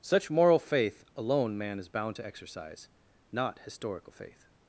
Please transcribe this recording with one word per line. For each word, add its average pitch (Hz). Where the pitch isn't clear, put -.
Such -
moral 170
faith 120
alone 117
man 104
is 92
bound 107
to 113
exercise, 87
not 120
historical -
faith. -